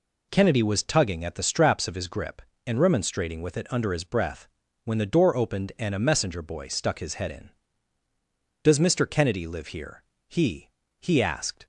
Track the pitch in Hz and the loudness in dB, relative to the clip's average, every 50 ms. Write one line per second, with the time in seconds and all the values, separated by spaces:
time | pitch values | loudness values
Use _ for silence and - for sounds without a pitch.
0 | _ _ _ _ _ _ - 185 202 190 139 123 110 104 104 98 - - - 160 | _ _ _ _ _ _ 4 6 6 6 6 4 4 2 0 -2 -2 2 2 2
1 | 147 104 87 82 85 85 - - 92 - - - 160 139 110 - - - 85 92 | 2 2 0 -4 -6 -6 -6 -4 -6 -4 2 4 4 4 4 2 -2 -6 -6 -8
2 | 90 90 - 104 82 - - - - _ _ _ _ 131 117 117 160 190 160 107 | -8 -6 -6 -6 -8 -8 -10 -16 -20 _ _ _ _ -6 0 2 2 2 2 2
3 | 87 - - 104 87 82 82 80 85 90 - 113 - - 127 123 113 101 90 82 | 0 -4 -4 -4 -4 -4 -6 -8 -8 -8 -8 -8 -8 -6 -4 -4 -2 -2 -2 -4
4 | 87 _ - 117 92 76 - - - _ _ _ _ _ _ _ _ 113 113 110 | -6 _ -2 -2 -2 -2 -6 -12 -20 _ _ _ _ _ _ _ _ -4 -2 -2
5 | 107 101 - 165 185 180 135 123 117 - - 98 98 95 - - 117 104 98 95 | -2 2 4 4 4 4 4 0 -2 -2 -2 -6 -6 -6 -6 -6 -6 -4 -2 -2
6 | 110 147 156 - - 92 85 90 80 76 82 76 69 67 - - - 110 90 - | 0 0 0 0 -2 -4 -6 -8 -10 -8 -10 -10 -10 -10 -10 -4 -4 -4 -4 -4
7 | 90 78 - - 98 82 73 - - - _ _ _ _ _ _ _ _ _ _ | -8 -10 -6 -6 -6 -8 -8 -12 -18 -20 _ _ _ _ _ _ _ _ _ _
8 | _ _ _ _ _ _ _ _ _ _ _ _ _ 151 151 139 165 180 - - | _ _ _ _ _ _ _ _ _ _ _ _ _ 4 6 6 4 2 2 0
9 | 143 - - 151 147 127 98 92 82 82 85 82 76 - - 82 71 - - - | 0 0 2 2 2 2 2 -2 -6 -6 -8 -10 -10 -10 -10 -10 -10 -12 -14 -18
10 | _ _ _ _ _ _ - 180 165 113 78 69 - _ _ _ _ _ _ _ | _ _ _ _ _ _ -2 0 0 0 -2 -6 -14 _ _ _ _ _ _ _
11 | - - 170 131 104 85 73 - - - - _ - | -4 0 2 2 2 0 -2 -4 -8 -10 -10 _ -20